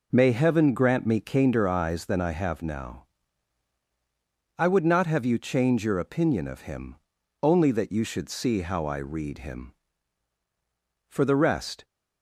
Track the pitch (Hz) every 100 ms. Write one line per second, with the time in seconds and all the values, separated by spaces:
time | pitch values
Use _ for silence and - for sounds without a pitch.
0 | _ 123 131 117 160 160 151 113 127 127
1 | 110 113 - 135 135 113 98 90 82 85
2 | - 95 87 80 95 80 82 71 64 62
3 | _ _ _ _ _ _ _ _ _ _
4 | _ _ _ _ _ - 170 190 165 170
5 | 180 156 123 113 - 135 127 120 107 92
6 | 82 - 165 110 69 65 - 67 64 67
7 | _ _ _ _ 143 175 151 110 95 107
8 | 110 - 85 - 131 107 85 92 76 71
9 | 69 80 73 - 73 64 64 _ _ _
10 | _ _ _ _ _ _ _ _ _ _
11 | _ - 131 139 156 78 - - _ _
12 | _ _